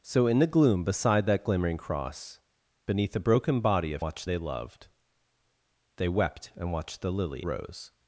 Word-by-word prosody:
So, 125 -2 +3
in 120 +2 +4
the 160 - +6
gloom 140 - +5
beside 100 +2 +2
that 100 -2 +3
glimmering 90 -5 0
cross, - - -7 0.5
Beneath 100 -1 0
the - - -1
broken 125 +3 +3
body 90 -8 +1
of 75 +3 -5
watched 80 +3 -6
they 90 -1 -1
loved, 75 -7 -9 1.1
They 90 -1 -1
wept 100 +3 -1
and 85 0 -5
watched 80 0 -7
the 95 - -3
lily 90 -7 -4
rose. - - -7
95 Hz, 170 wpm, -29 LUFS, 85-115 Hz, 1.1 s, the